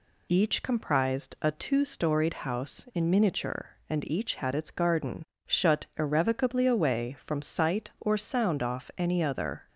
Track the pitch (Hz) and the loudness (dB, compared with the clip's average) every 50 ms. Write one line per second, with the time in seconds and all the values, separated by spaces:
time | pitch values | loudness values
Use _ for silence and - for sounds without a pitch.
0 | _ _ _ _ _ _ 175 185 208 220 - - - - 247 226 - - 151 135 | _ _ _ _ _ _ 2 2 2 2 -2 -4 -2 -2 -2 -2 0 0 2 2
1 | 131 131 131 135 - - - _ - 156 - _ - - 277 277 285 - - - | 2 2 0 -2 -4 -8 -8 _ -2 -2 -2 _ -2 0 2 2 2 0 -2 0
2 | 170 160 156 156 156 165 - - - 139 123 123 139 - - - - 247 _ 175 | 0 2 2 2 2 0 -2 -4 -6 -4 -2 -2 -2 -2 -2 -4 -4 -4 _ 0
3 | 165 165 180 202 214 190 - - - - - - - - - _ _ _ 156 151 | 2 4 4 4 4 4 2 0 -4 -4 -6 -6 -8 -12 -18 _ _ _ -4 -4
4 | - - 151 190 233 - - - - 131 135 151 160 - - - 175 175 170 160 | -2 -2 -2 -2 -2 -4 -6 -4 -4 -2 -2 -2 -4 -6 -4 0 0 2 2 0
5 | - 123 - - - _ _ _ _ - - - - 170 151 151 - _ _ - | -2 -4 -6 -8 -12 _ _ _ _ -4 -4 2 4 2 2 2 -2 _ _ -4
6 | 156 143 147 156 175 220 226 - 262 247 - 247 254 254 247 214 165 135 120 117 | -2 0 2 2 2 2 0 0 -2 0 2 2 2 2 2 2 2 2 2 0
7 | 120 120 139 - - - 147 143 147 - - - 160 160 185 214 - - _ _ | -2 -4 -8 -12 -6 -4 -4 -2 0 0 0 2 0 0 0 -2 -6 -8 _ _
8 | - 214 214 208 - - - 247 233 190 156 135 123 120 123 131 - - - - | -2 -2 0 0 0 0 0 0 0 0 0 0 -2 -2 -4 -6 -8 -12 -4 -2
9 | 175 175 180 180 165 147 135 - 82 71 69 - - _ _ | 0 0 2 2 2 0 0 -2 -2 -4 -4 -8 -12 _ _